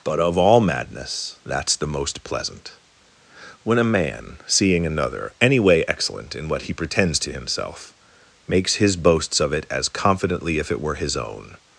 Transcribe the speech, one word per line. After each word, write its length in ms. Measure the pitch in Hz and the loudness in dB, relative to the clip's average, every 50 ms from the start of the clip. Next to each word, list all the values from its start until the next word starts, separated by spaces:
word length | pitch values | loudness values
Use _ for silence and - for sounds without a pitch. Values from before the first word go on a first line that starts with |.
| _ | _
But 160 | 76 76 80 | -2 0 2
of 180 | 85 87 85 | 2 2 2
all 220 | 92 90 98 113 120 | 4 6 8 8 8
madness 800 | 110 85 65 62 - - 52 - - - - - - - - _ _ | 6 4 0 -2 -6 -10 -12 -14 -10 -10 -8 -8 -10 -10 -14 _ _
that's 300 | - 65 69 71 - - | -6 -6 -4 -2 -2 -2
the 120 | - 76 | -2 -2
most 360 | 76 73 71 71 - - 69 _ | -4 -4 -4 -4 -6 -6 -10 _
pleasant 540 | - - - - - - - _ - - _ _ _ _ _ _ _ _ _ _ _ - - - - - _ _ | -8 -8 -6 -6 -8 -10 -12 _ -20 -20 _ _ _ _ _ _ _ _ _ _ _ -20 -20 -20 -20 -20 _ _
when 140 | 110 117 | 0 2
a 60 | 117 117 | 2 4
man, 540 | 117 110 95 80 67 - 55 55 - 76 - - | 2 2 2 0 -2 -4 -8 -14 -16 -20 -18 -6
seeing 380 | - - - 104 95 90 85 85 | -2 0 2 4 4 4 4 2
another 480 | 80 78 78 69 62 62 50 50 - - _ | 0 0 0 -2 -2 -4 -6 -10 -10 -2 _
any 200 | 117 127 139 123 | 2 4 4 6
way 260 | 104 92 87 82 - | 6 6 6 4 4
excellent 480 | - - - - - 50 50 55 - - | 0 -2 -4 -4 -6 -6 -10 -14 -12 -12
in 120 | - 76 | -10 -4
what 160 | 78 76 67 - | -4 -4 -4 -4
he 100 | - 80 | -8 -6
pretends 460 | - 85 78 - - 98 87 73 - | -6 -6 -2 0 2 2 2 0 -2
to 120 | - 71 | -4 -4
himself, 640 | 67 65 62 - - - 50 - - - - - _ _ _ _ _ _ _ _ _ _ _ - | -8 -10 -8 -6 -6 -6 -6 -10 -12 -16 -20 -20 _ _ _ _ _ _ _ _ _ _ _ 0
makes 280 | 90 92 95 - - | 0 2 2 0 2
his 200 | - 107 101 95 | 4 4 2 2
boasts 420 | 87 80 87 82 80 76 - - - | 4 4 4 4 4 0 -2 0 0
of 140 | 80 69 | 0 0
it 140 | 76 78 - - | 0 -4 -4 -4
as 180 | 65 65 67 - | -4 -4 -4 -4
confidently 680 | - - - 101 98 92 - 87 90 - - - 80 76 | -4 0 2 2 2 2 0 -2 -2 -2 -2 -2 -2 -2
if 140 | 73 - | -2 -2
it 80 | 85 53 | -4 -4
were 140 | 73 78 73 | -2 -4 -4
his 220 | 73 80 71 69 | -4 -4 -4 -4
own. 400 | - 57 53 53 50 50 50 50 - _ _ _ | -4 -6 -8 -10 -14 -16 -18 -20 -20 _ _ _